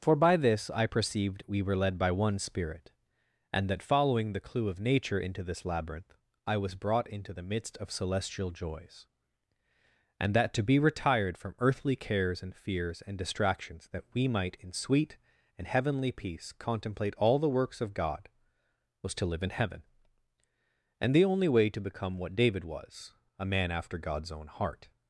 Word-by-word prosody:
For 155 0 +6
by 170 +4 +8
this 115 -9 +3
I 115 0 +2
perceived 100 -3 -1
we 100 0 -1
were 100 0 0
led 95 -1 +1
by 90 0 +3
one 100 +2 +1
Spirit, 85 -5 -5 0.6
and 95 +1 +1
that 95 -2 -2
following 130 -7 +3
the 100 - -4
clue 115 -1 -2
of 95 -1 -7
Nature 120 -3 +2
into 95 +1 -5
this 90 0 -7
labyrinth, 80 0 -6 0.3
I 105 0 +1
was 100 -2 -3
brought 110 +5 0
into 100 -1 -10
the 90 -1 -11
midst 105 +4 -5
of - - -10
celestial 95 0 -3
joys: 85 -2 -11 1.1
and 100 +2 +1
that 120 0 +4
to 115 - 0
be 135 +6 +6
retired 130 - +3
from 100 -2 -11
earthly 135 +1 +3
cares 95 -5 -1
and 95 +1 -10
fears 85 -4 -5
and 100 -1 -9
distractions 95 -4 -2
that - - -7
we 125 +2 +2
might 95 -6 -1
in 90 -1 -16
sweet 140 - +1 0.4
and - - -10
heavenly 130 -1 +1
peace 90 -7 -9
contemplate 105 -2 -4
all 115 +7 +5
the 160 - +3
Works 130 -2 0
of 110 -4 -4
God, - - -3 0.7
was - - -4
to - - -2
live 85 +1 -3
in 95 - -1
Heaven, - - -3 1.1
and 130 +7 +2
the 175 - +10
only 190 -2 +3
way 110 -6 +6
to 110 - -7
become 95 -1 -6
what 90 +1 -7
David 115 -8 +3
was, 80 - -12 0.3
a 95 - -4
man 95 -2 +1
after 85 +1 -5
God's 80 0 -5
own 75 0 -12
heart. - - -6
100 Hz, 180 wpm, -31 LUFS, 90-120 Hz, 1.1 s, the